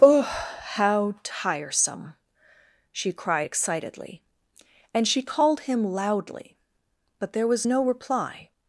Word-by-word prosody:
"Oh, 285 +1 +11
how 205 -3 -1
tiresome!" - - 0 0.8
she 190 -3 -3
cried 165 -4 -1
excitedly; 165 - -3 0.7
and 230 0 +3
she 255 +5 +3
called 300 +2 +2
him 250 -4 -1
loudly, 200 +1 -3 0.6
but - - -6
there 225 +1 +1
was 235 -1 +1
no 255 +3 +2
reply. 255 +1 -3
225 Hz, 110 wpm, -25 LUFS, 205-260 Hz, 0.8 s, Oh